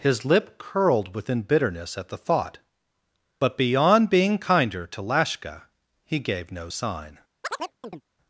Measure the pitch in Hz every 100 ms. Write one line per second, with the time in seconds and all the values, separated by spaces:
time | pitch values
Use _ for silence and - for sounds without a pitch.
0 | - 120 135 190 - _ - 196 190 120
1 | 92 101 - 123 104 151 123 85 85 -
2 | - - - 160 87 - _ _ _ _
3 | _ _ _ _ 131 - 127 127 160 220
4 | 214 185 190 208 - 180 120 90 87 -
5 | 101 139 160 - 82 76 - _ _ _
6 | _ 156 117 92 85 90 85 - 117 82
7 | 78 76 _ _ - 539 349 _ 226 -
8 | _ _